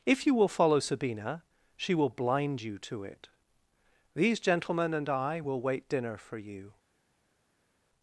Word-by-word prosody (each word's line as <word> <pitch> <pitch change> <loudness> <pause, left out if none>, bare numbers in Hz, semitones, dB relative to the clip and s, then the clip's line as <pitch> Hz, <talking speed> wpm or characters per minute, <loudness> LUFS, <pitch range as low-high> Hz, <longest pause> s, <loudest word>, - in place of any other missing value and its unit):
If 270 +3 +3
you 295 - +6
will 215 -5 +6
follow 160 -5 +4
Sabina, 135 +1 -4 0.3
she 190 - -1
will 150 -5 +3
blind 135 0 -1
you 105 -3 -9
to 115 -1 -9
it. 100 - -15 0.9
These 205 +7 +3
gentlemen 170 -2 +1
and 150 -2 -2
I 140 +4 -1
will 135 -4 -4
wait 130 +1 -3
dinner 120 -7 -3
for 115 - -13
you." 100 -1 -14
140 Hz, 150 wpm, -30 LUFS, 120-170 Hz, 0.9 s, you